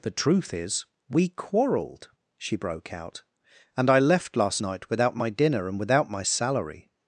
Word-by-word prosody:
"The - - -5
truth 165 - +1
is, 85 +3 -3 0.2
we 175 +4 +2
quarrelled," 210 +8 -2 0.3
she - - -4
broke - - -8
out, - - -12 0.5
"and 130 +1 +2
I 135 0 +8
left 175 +7 +3
last 100 +1 +1
night 95 -3 -6
without 120 +1 +1
my 120 -1 -2
dinner 115 -4 +1
and 100 +1 -6
without 130 +8 +2
my 100 -2 -7
salary." 120 - -1
125 Hz, 170 wpm, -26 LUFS, 100-150 Hz, 0.5 s, I